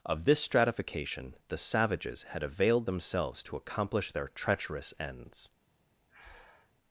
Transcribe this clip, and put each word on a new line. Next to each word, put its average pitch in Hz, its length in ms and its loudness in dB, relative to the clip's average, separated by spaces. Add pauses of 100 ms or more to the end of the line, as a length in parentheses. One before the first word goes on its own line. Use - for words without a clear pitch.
Of 80 180 0
this 147 200 6
stratification 76 920 0 (140)
the 82 80 -2
savages 95 720 0
had 80 140 -4
availed 104 440 4
themselves 87 580 -2
to - 140 -8
accomplish 101 560 -2
their 69 180 -4
treacherous - 720 -2
ends. 78 500 -10 (1400)